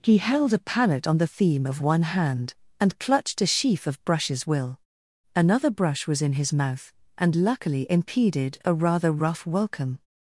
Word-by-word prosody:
He 220 -2 +7
held 270 +6 +1
a 215 - +4
palette 210 - 0
on 155 0 +2
the 170 0 +2
theme 150 -7 0
of 135 +3 -5
one 160 +3 +2
hand, 145 -8 -2 0.2
and 195 -4 +2
clutched 270 -3 0
a 200 - +3
sheaf 210 - +2
of 140 -3 -5
brushes, 145 -5 -1
will 135 -3 -3 0.6
another 200 - +4
brush 175 - -2
was 150 -1 -1
in 145 -2 +1
his 140 +1 -1
mouth, 135 -2 -3 0.2
and 175 -2 +2
luckily 175 - 0
impeded 175 - 0
a 175 - +2
rather 170 0 +1
rough 155 +2 -2
welcome. 165 -8 -3
165 Hz, 175 wpm, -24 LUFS, 140-195 Hz, 0.6 s, He